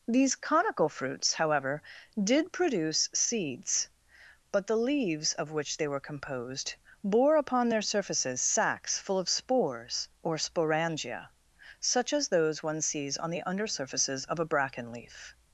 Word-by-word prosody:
These 260 +3 +4
conical 340 +7 +2
fruits, - - 0
however, 150 -3 0 0.4
did 275 - +3
produce 165 - +2
seeds; 175 - +1 0.6
but 200 -2 +1
the 220 - 0
leaves 220 - +1
of 160 -2 -6
which 150 -2 -3
they 155 - -1
were 140 -1 -3
composed 135 -2 -7 0.3
bore 240 +10 +5
upon 250 -5 +2
their 220 -2 +2
surfaces 170 - 0
sacs - - +2
full 195 -1 -2
of 185 -2 -3
spores 135 - 0
or 165 -2 -2
sporangia, 160 -1 -1 0.5
such 250 +3 +2
as 290 -1 +2
those 155 -2 +2
one 155 0 -3
sees 145 -2 -1
on 165 - -5
the 175 - -4
under 190 +4 -3
surfaces 135 -6 -1
of 160 +3 -4
a 165 - 0
bracken 135 -6 -1
leaf. 120 -1 -15
165 Hz, 145 wpm, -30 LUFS, 145-230 Hz, 0.6 s, bore